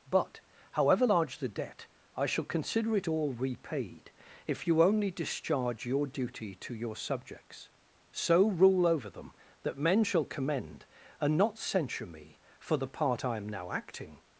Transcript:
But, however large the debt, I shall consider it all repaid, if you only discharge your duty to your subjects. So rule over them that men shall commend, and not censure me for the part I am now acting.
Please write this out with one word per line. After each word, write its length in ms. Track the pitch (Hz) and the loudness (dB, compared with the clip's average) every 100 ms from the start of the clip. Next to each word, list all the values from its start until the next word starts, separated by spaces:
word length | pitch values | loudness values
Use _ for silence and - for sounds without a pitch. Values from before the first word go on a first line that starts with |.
| - | 2
But, 340 | 185 - - _ - - | 0 0 -10 _ -20 -6
however 320 | - 139 196 | 2 4 6
large 340 | 247 180 151 - | 6 4 2 -4
the 100 | 123 | -6
debt, 380 | 98 131 - - _ _ | -4 -8 -12 -20 _ _
I 120 | - 139 | -4 -2
shall 180 | - | -2
consider 520 | 147 160 143 220 220 214 | -2 -4 -2 -2 0 0
it 100 | - | 0
all 260 | 160 151 | -2 -2
repaid, 800 | 120 131 120 - 151 113 - - _ - - - | -2 -4 -4 -6 -6 -6 -10 -20 _ -20 -12 -6
if 200 | 139 - | -4 2
you 160 | 160 | 4
only 280 | 175 214 202 | 6 4 0
discharge 760 | - 156 - - 139 123 117 | -2 -6 -6 -2 0 0 -2
your 220 | 123 135 143 | -2 0 0
duty 480 | 135 123 - 107 92 | -2 -4 -6 -10 -10
to 180 | - | -10
your 220 | 113 117 107 | -6 -6 -8
subjects. 720 | - 131 - - _ - - _ _ _ _ | -4 -6 -6 -16 _ -20 -20 _ _ _ _
So 380 | - - 170 214 | -8 4 6 6
rule 380 | 175 190 190 175 | 6 6 6 4
over 220 | 160 107 | 2 -2
them 260 | - 69 - - _ | -12 -16 -18 -20 _
that 140 | 147 131 | -8 -2
men 260 | 156 208 | 2 2
shall 240 | 214 170 | 4 0
commend, 600 | 139 - 135 139 80 - - - - - | 0 -4 -2 -2 -6 -14 -18 -20 -20 -2
and 160 | 147 156 | 0 4
not 220 | 208 - | 2 0
censure 480 | - 190 143 - 98 | -2 -2 -2 -6 -10
me 340 | 80 76 - _ - | -12 -18 -20 _ -20
for 160 | - 151 | -2 -2
the 120 | 127 | -2
part 360 | - 143 120 | 0 0 2
I 120 | 127 113 | -2 -2
am 120 | 104 | -4
now 240 | 101 90 | -6 -6
acting. 500 | 160 - - 87 73 _ | -8 -8 -14 -14 -16 _